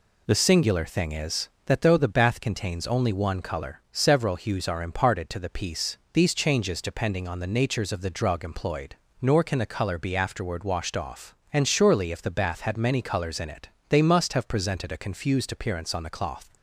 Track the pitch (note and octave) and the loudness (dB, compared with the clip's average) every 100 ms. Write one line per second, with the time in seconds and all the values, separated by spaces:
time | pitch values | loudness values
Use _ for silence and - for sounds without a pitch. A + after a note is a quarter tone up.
0 | _ _ - G#2+ - F#3 A2+ F2+ D#2+ - | _ _ 0 2 6 6 6 2 -2 -2
1 | D#2+ D#2 D#2 - - _ - C3+ E3 E3+ | -2 -4 -4 -6 -8 _ 0 4 6 6
2 | C3 B2+ A#2+ - A#2 F#2 F#2 E2+ - B2+ | 4 4 4 2 -4 -4 -4 -6 -2 0
3 | B2 F#2+ G2+ F#2 - E2 C#2+ - _ - | 0 2 0 -2 -4 -6 -6 -12 _ 0
4 | - C#3+ A2+ F2+ - F#2+ F#2 E2+ E2+ - | 4 4 4 -2 -2 -4 -2 -4 -4 2
5 | C3 F#2+ D#2+ G#2 F2 - F#2+ D#2+ - - | 2 2 -4 -8 -8 -6 -8 -6 -8 -8
6 | _ D#3+ F3 - E3 C3+ F#2+ E2+ - - | _ 0 0 2 0 0 -2 -6 -8 -4
7 | A2 F#2 F2+ F2+ F2 A#2 C3+ - G2+ F#2+ | -4 -4 -6 -6 -2 0 0 0 -4 -4
8 | F#2+ E2 G#2+ E2+ F2 - F#2 D2+ C#2 - | -6 0 0 0 -4 -6 -6 -6 -10 -18
9 | _ _ B2+ D#3 E3 C#3 G#2+ - G#2+ E2+ | _ _ 2 2 2 -2 -2 -2 -2 -2
10 | F#2 F#2 F#2 - F2+ E2+ G2 F2+ - F#2+ | -2 0 -2 -4 -6 -4 -2 -4 -4 -6
11 | C#2 A#1+ - _ _ D3 C#3 - G#3 C3 | -8 -12 -18 _ _ 0 2 4 6 6
12 | F2 E2+ G#2+ E2+ F#2 D#2+ - G#2+ A#2 C3 | 2 -4 -4 -2 -2 -2 -4 0 0 0
13 | - F2+ E2 - E2+ - - _ _ D3 | -2 -4 -4 -6 -8 -10 -18 _ _ 4
14 | D#3 F3 - C3 - A2 F#2 F#2 - D#2 | 6 4 2 -2 -2 -2 -2 -4 -6 -8
15 | G#2 F2+ C#3+ C3+ - - A#2+ E2+ E2 F2 | -8 -4 0 0 0 -6 -4 -4 -4 -6
16 | D#2 - E2+ B1+ - _ | -6 -6 -6 -6 -16 _